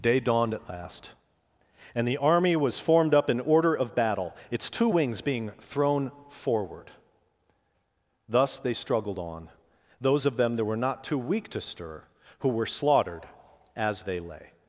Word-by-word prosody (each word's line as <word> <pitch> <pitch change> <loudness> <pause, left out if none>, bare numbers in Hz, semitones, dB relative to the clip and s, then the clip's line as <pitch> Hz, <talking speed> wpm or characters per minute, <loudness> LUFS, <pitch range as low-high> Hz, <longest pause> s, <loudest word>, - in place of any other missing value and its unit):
Day 120 +3 +4
dawned 115 -2 +1
at 110 - -8
last; 90 -1 -11 0.8
and 120 0 -1
the 125 +3 0
army 170 +4 +4
was 140 -6 +1
formed 160 -1 +4
up 145 0 +5
in 120 - +2
order 160 +4 +4
of 125 -2 -3
battle, 100 -7 0
its 120 - -4
two 235 0 +2
wings 145 - +1
being 120 -6 -2
thrown 140 -1 0 0.2
forward. 110 -9 -4 1.4
Thus 130 +4 +2
they 125 -2 -2
struggled 105 -3 -2
on, 80 -2 -10 0.5
those 135 +2 +2
of 140 -4 +1
them 120 -2 +2
that 115 - 0
were 110 +1 -2
not 130 +3 -2
too 150 0 -2
weak 190 - -3
to - - -5
stir, 80 -3 -10 0.4
who - - +1
were 115 -3 0
slaughtered 85 - +1 0.5
as 105 -2 -2
they 90 -2 -4
lay. 85 0 -15
120 Hz, 165 wpm, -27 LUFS, 110-145 Hz, 1.4 s, up